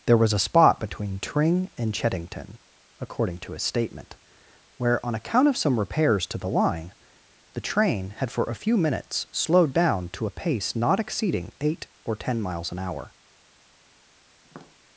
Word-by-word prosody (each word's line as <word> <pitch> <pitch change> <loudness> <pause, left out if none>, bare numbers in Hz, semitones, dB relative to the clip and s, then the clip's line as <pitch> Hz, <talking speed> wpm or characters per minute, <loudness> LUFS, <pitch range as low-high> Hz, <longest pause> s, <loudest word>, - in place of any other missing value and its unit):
There 120 - +8
was 110 -1 +4
a 105 - +1
spot 165 - +6
between 100 -3 -6
Tring 165 - +1
and 115 -3 -2
Cheddington, 95 -6 -4 0.4
according 85 - -3
to - - -11
his - - -7
statement, - - -3 0.6
where, 120 -1 +1
on 120 - -2
account 230 - +3
of 280 - +2
some 130 -6 +2
repairs 105 - +2
to - - -6
the - - -5
line, 80 +2 0 0.6
the - - -6
train 105 - 0
had 130 -4 -3
for - - -1
a 115 - -5
few 225 - +1
minutes 155 -7 -1
slowed 170 -4 +4
down 120 - +2
to 95 +5 -5
a 105 - -1
pace 115 - -2
not 120 - +2
exceeding 210 -4 -2
eight 150 +3 -2 0.2
or 110 - -2
ten 115 +1 -3
miles 85 -5 -5
an 90 - -7
hour. 95 0 -7
115 Hz, 165 wpm, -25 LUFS, 100-160 Hz, 0.6 s, There